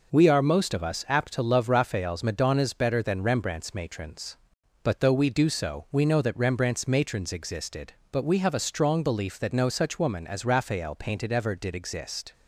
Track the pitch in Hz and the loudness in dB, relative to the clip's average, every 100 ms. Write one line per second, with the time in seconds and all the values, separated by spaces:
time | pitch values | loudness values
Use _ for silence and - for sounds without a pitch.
0 | _ 160 170 143 139 180 185 92 82 - | _ 6 8 8 4 2 2 -4 -4 -6
1 | - 143 - - 117 123 117 123 127 104 | 0 0 0 -4 2 2 4 2 2 -2
2 | 90 85 117 101 131 139 131 - 120 117 | -2 -2 -2 0 2 2 0 0 0 0
3 | 107 95 101 123 98 82 - 101 85 - | -2 0 2 0 -2 -6 -8 -8 -8 -10
4 | 78 76 - - _ _ _ _ 117 104 | -12 -12 -14 -16 _ _ _ _ -2 2
5 | 135 131 143 120 156 - 85 73 - 139 | 2 4 2 4 2 0 -6 -8 -4 0
6 | 147 156 120 107 123 127 123 120 - 131 | 2 2 0 0 0 2 0 0 0 0
7 | 147 107 87 87 - 82 - 78 71 _ | 0 -4 -6 -8 -8 -8 -8 -12 -14 _
8 | _ 139 135 190 185 139 - - 147 165 | _ -4 0 2 2 0 -4 0 2 2
9 | 147 110 98 - 107 120 127 - 160 - | 0 0 -2 -4 -2 0 0 0 -4 0
10 | 160 92 80 98 117 127 - 101 78 76 | -2 -2 -6 -6 0 0 0 -4 -4 -8
11 | - 104 107 120 110 90 95 87 - 85 | -6 -4 -2 -2 -2 -4 -6 -8 -8 -10
12 | - - - _ | -8 -12 -12 _